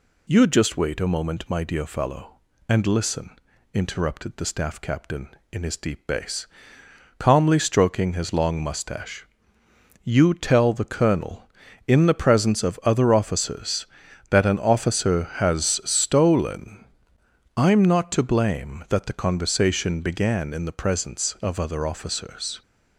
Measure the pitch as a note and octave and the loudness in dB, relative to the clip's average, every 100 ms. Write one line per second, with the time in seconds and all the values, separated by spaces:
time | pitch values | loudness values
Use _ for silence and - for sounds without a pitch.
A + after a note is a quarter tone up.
0 | _ _ - G3 A#3 B2 G#2+ - D#2+ D#2 | _ _ 2 4 6 4 2 0 -2 0
1 | F#2 E2 D#2+ E2 - E2+ E2 E2 D2+ - | 0 0 -2 -6 -4 -6 -4 -6 -6 -6
2 | C2 C2+ - _ _ _ - A2+ G2+ G#2+ | -6 -8 -16 _ _ _ 0 0 2 0
3 | - - - _ _ _ _ G2+ F2 - | -2 -8 -12 _ _ _ _ -4 -4 -2
4 | E2 - - - E2+ - D2+ - - C#2+ | -4 -4 -14 -8 -8 -6 -6 -8 -8 -8
5 | _ D2 C2+ _ _ - E2+ - D#2+ C#2+ | _ -10 -10 _ _ -8 -6 -6 -8 -8
6 | - C2+ - - - - - - - - | -6 -6 -6 -12 -12 -20 -20 -20 -20 -20
7 | _ _ B2 C#3+ D#3 D#3 - - F#2 - | _ _ 4 4 4 2 2 2 2 2
8 | F#2 F2 E2 E2+ E2 E2 D2+ - - - | -4 -4 -4 0 0 -2 -4 -6 -10 -12
9 | - - - _ _ _ _ _ _ _ | -12 -16 -20 _ _ _ _ _ _ _
10 | - A#2+ E3+ E3+ - B2 A#2+ A#2 G#2 - | 0 4 4 2 2 4 4 0 -6 0
11 | A2+ F#2 D#2 - _ _ - - - C3 | 2 2 -4 -14 _ _ -20 -12 2 4
12 | E3+ - - A2+ A2 G#2+ G2 - A#2 A2+ | 4 4 4 4 4 0 -2 0 0 2
13 | B2 A2 G#2 - - - - - - - | 4 4 2 -4 -4 -8 -8 -8 -8 -20
14 | - - _ G2 G2+ G2 A2 A#2 A#2+ - | -20 -20 _ 2 4 0 2 2 2 0
15 | G2 F2 E2+ - F#2 D#2+ E2 - - - | 0 0 -2 -2 0 0 -2 -4 -2 -2
16 | - C#3 E3 D3+ D#2 G1+ - - - _ | 2 2 4 4 0 -6 -16 -20 -20 _
17 | _ _ _ _ _ - D#3 G#3 F#3 F3 | _ _ _ _ _ 0 4 6 4 2
18 | E3+ - B2+ A#2 A2+ D2 C2+ D2 - G2 | 0 -4 0 0 0 -2 -8 -14 -4 -4
19 | - - F#2 F2+ E2+ - F#2+ F#2 F#2+ E2 | -2 -4 -2 -2 -2 0 0 0 -4 -2
20 | F2 E2+ G2+ A2 D2 D2+ E2 - G2 F#2 | -4 -2 0 0 -4 -6 -8 -4 -2 -2
21 | - - - - G2+ F2+ D#2+ D#2+ D#2 D#2 | -6 -8 -8 -6 -6 -4 -6 -4 -4 -6
22 | - - - - - - _ _ _ | -8 -10 -10 -12 -12 -12 _ _ _